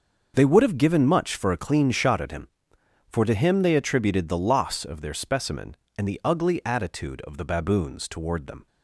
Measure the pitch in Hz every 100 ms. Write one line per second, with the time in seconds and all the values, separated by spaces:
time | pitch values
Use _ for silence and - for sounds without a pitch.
0 | _ _ _ - 139 185 262 143 156 170
1 | 131 175 - - 95 87 - 147 139 117
2 | 135 98 71 73 - _ _ _ _ _
3 | _ 117 110 107 165 196 180 151 - 135
4 | 107 92 80 87 95 131 87 - - 78
5 | 76 73 - 131 - 69 50 - _ -
6 | 101 - 147 165 175 175 - 120 90 -
7 | 71 64 - 73 71 85 80 101 73 62
8 | - - 80 85 65 - _ _